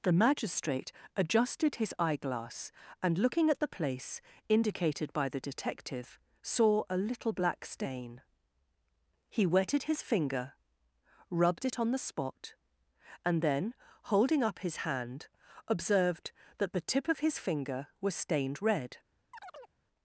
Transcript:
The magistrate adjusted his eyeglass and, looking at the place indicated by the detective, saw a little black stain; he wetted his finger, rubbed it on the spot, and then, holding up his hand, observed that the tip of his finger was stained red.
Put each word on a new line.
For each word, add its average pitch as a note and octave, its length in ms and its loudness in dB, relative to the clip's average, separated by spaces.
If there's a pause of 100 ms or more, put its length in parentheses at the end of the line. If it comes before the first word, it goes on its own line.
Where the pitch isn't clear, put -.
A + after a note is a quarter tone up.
The F#3 80 4
magistrate F#3+ 800 2 (240)
adjusted A#3+ 600 2
his - 240 -2
eyeglass C3+ 720 -2 (320)
and, E3+ 160 2
looking D#4 320 4
at - 80 2
the D4+ 80 0
place - 520 -4 (300)
indicated F#3 640 2
by C#3 160 0
the C3+ 100 -4
detective, - 800 -8 (240)
saw G#3+ 480 2
a F#3 80 0
little G#3+ 360 -2
black F3+ 320 -2
stain; B2 580 -8 (1040)
he G#3 160 2
wetted F#3 380 2
his D#4 180 -2
finger, C#3 520 0 (760)
rubbed F3 360 2
it B3+ 120 -2
on A#3 140 0
the B3+ 100 -2
spot, - 540 -8 (680)
and E3+ 200 2
then, D#3 320 0 (300)
holding C4 360 4
up G#3+ 240 -2
his E3+ 120 -4
hand, B2+ 500 -6 (400)
observed F3+ 640 0 (260)
that F#3 160 -2
the F3+ 80 0
tip - 260 0
of D#4+ 120 0
his D4+ 180 0
finger C#3+ 520 -4 (120)
was G3 140 0
stained C#3+ 440 -2
red. F#3+ 380 -2 (1080)